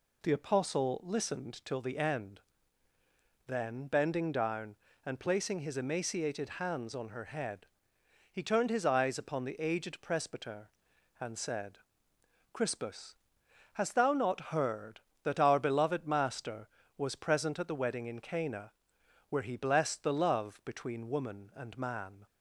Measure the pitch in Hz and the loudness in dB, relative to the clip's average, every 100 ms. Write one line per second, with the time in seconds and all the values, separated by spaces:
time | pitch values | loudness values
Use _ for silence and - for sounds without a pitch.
0 | _ _ 175 143 - 196 180 143 131 127 | _ _ 0 0 4 2 4 2 2 0
1 | 180 214 - 127 120 - - 131 123 127 | -2 -2 -2 -4 -6 -12 -6 -4 -2 -2
2 | 151 135 98 101 _ _ _ _ _ _ | 0 0 -4 -16 _ _ _ _ _ _
3 | _ _ _ _ - 127 113 120 139 147 | _ _ _ _ -4 -2 -2 -4 2 4
4 | 156 170 165 135 113 110 107 104 _ _ | 4 2 0 2 0 0 -8 -14 _ _
5 | - 131 170 190 - 190 151 135 131 165 | -8 -4 0 0 0 -4 -2 -4 -2 -2
6 | 175 185 156 143 139 - 180 156 113 127 | -2 -2 -2 -2 -6 -4 -2 -2 -4 -6
7 | 113 113 110 151 127 98 - _ _ _ | -6 -8 -8 -4 -4 -6 -12 _ _ _
8 | _ _ _ - - 220 233 226 170 131 | _ _ _ -8 2 2 4 2 6 6
9 | 131 131 - 139 127 147 156 170 165 160 | 4 0 -4 -4 -4 -2 0 0 -4 -12
10 | - 165 - - - 104 107 _ _ _ | -2 -2 -2 -8 -10 -10 -14 _ _ _
11 | _ _ 123 113 - 113 101 - _ _ | _ _ -8 -6 -4 -4 -6 -14 _ _
12 | _ _ _ _ _ - 226 - 110 - | _ _ _ _ _ -4 -2 -2 -6 -8
13 | - - _ _ _ _ - - 196 247 | -18 -20 _ _ _ _ -12 -4 0 4
14 | 254 285 202 - - 160 131 107 107 - | 4 6 2 0 -2 0 0 -2 -8 -16
15 | _ _ 151 139 143 143 147 139 156 170 | _ _ -2 6 6 8 6 4 4 0
16 | 156 151 135 - - 110 107 _ _ - | 0 2 2 0 -8 -10 -14 _ _ -6
17 | 139 - - 151 156 147 131 147 123 120 | -4 -4 2 2 2 -4 -6 -2 -2 -2
18 | 117 117 - 170 156 104 104 _ _ _ | -6 -8 -6 -4 -2 -4 -10 _ _ _
19 | _ _ _ 143 113 120 135 143 151 - | _ _ _ -2 -2 -4 4 4 4 -2
20 | 151 143 175 120 104 - - - 131 117 | -2 2 2 2 -2 -8 -10 -8 -6 -6
21 | 113 143 123 101 101 - 120 117 127 117 | -4 -2 -4 -8 -14 -14 -12 -6 -4 -4
22 | 95 101 101 _ | -8 -12 -20 _